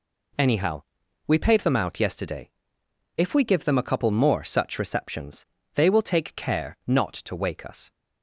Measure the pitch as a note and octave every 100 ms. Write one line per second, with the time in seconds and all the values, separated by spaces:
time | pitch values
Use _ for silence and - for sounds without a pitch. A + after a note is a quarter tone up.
0 | _ _ _ - C3+ G#2+ F#2 D2+ _ _
1 | _ _ - D#3 A3 G#3+ E3+ B2 F2+ -
2 | G#2 - F2+ D2 - _ _ _ _ _
3 | _ - F3+ C#4+ B3 F3+ - C3+ - C3+
4 | A2+ G#2 C#3+ F#2 - - - - G#2 -
5 | - - C#2+ - - _ _ - E3+ G#3+
6 | - E3+ D#3+ - - F#2 C#2+ - - C3
7 | G2+ - - F2 F#2 D#2+ - - - _
8 | _ _